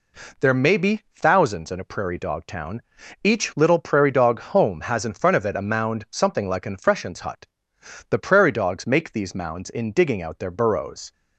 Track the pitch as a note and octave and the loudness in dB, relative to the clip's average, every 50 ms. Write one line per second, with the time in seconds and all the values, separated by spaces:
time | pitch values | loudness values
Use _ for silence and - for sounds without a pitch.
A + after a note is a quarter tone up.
0 | _ _ _ - - - - _ - C3+ C3 C3 B2+ D#3+ G3+ G3+ E3+ G3 A3 G#3 | _ _ _ -20 -20 -20 -6 _ 2 2 4 4 4 4 4 4 2 0 0 -2
1 | _ _ _ _ - D#3 F3 G3 E3+ A2+ G2+ E2 D#2+ - F#2 F2+ F#2 _ - - | _ _ _ _ 2 4 4 4 4 2 0 -8 -8 -8 -8 -8 -8 _ -6 -6
2 | G2+ F2+ F2 E2 - F2 D2+ E2+ - - - F2 D2+ D#2 G#2 A#2+ _ _ _ _ | -4 -4 -4 -4 -4 -6 -6 -6 -8 -10 -10 -10 -8 -8 -10 -12 _ _ _ _
3 | - - - _ - G3 A#3 A3 - - - D3 D3+ D#3+ F3 E3 _ - - C#3+ | -20 -20 -20 _ 0 0 2 2 -2 -6 0 2 4 4 4 2 _ 0 2 4
4 | D3 C#3+ C3 C3+ B2 A#2+ A#2 A2+ - - - G3 E3 A2+ F2 D#2 - - A#2+ A2+ | 4 4 4 4 4 4 2 0 -8 0 2 2 2 2 0 -6 -6 -4 -4 -4
5 | G#2 A2+ G2+ - - F3+ F#3 C3+ G2 G#2 F2+ G2 G2 G2+ A2 A2+ A2+ A2 A2+ A2 | -4 -6 -6 0 0 2 2 2 0 -2 -4 -4 -4 -2 -2 -2 -2 -4 -4 -6
6 | G#2 _ - - G3 G3 - B2 G2+ F#2 F#2 F#2 - A2+ G2 - - G3+ G#3 - | -8 _ -2 -2 -2 0 0 -4 -4 -2 -4 -4 -6 -8 -12 -2 0 0 0 0
7 | - G2+ E2+ - - D#2+ - _ - _ _ _ _ _ _ _ _ - - - | -4 -12 -12 -10 -10 -10 -10 _ -20 _ _ _ _ _ _ _ _ -20 -20 -20
8 | - _ - A2+ - - F#3 G3+ G3+ D3+ G#2 A#2 G2 F2+ F#2 - - A2+ B2+ E3 | -4 _ -4 -2 2 4 4 6 6 4 2 0 -2 -2 -2 -4 -2 0 0 0
9 | E3 - _ A2+ G2 F#2 - F#2+ F2 E2 D#2+ F2+ F#2+ - - A#2+ A#2 A2 G#2 F3 | 0 -2 _ -4 -4 -4 -6 -8 -8 -8 -8 -10 -12 -10 -8 -6 -6 -2 2 2
10 | F3+ C#3+ A#2 F#2+ E2+ D#2+ D#2 _ G2 F2+ E2+ F2+ A#2 A2+ G2+ D2+ C#2 B1+ C2 - | 2 2 0 -4 -6 -8 -8 _ -8 -8 -2 0 0 2 2 0 -4 -8 -12 -16
11 | - - _ _ _ _ _ | -18 -20 _ _ _ _ _